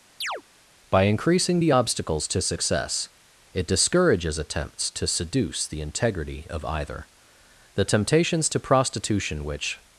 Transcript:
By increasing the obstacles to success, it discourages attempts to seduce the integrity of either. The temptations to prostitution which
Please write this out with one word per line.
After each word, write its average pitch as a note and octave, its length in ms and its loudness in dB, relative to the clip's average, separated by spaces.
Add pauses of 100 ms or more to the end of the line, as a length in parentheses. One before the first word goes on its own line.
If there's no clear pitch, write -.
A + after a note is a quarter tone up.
(880)
By F#3+ 140 6
increasing F3+ 560 2
the D#3+ 140 4
obstacles A#2 580 0
to F#2 120 0
success, - 680 -2 (440)
it F#2 140 -2
discourages F#2+ 720 2
attempts - 520 -6
to - 160 -4
seduce F2 600 -2
the D2+ 140 -8
integrity D2+ 680 -4
of D#2 160 -6
either. D2 420 -6 (680)
The G2 100 2
temptations D#3 640 2
to - 100 -2
prostitution G#2 840 0
which D2 360 -6 (180)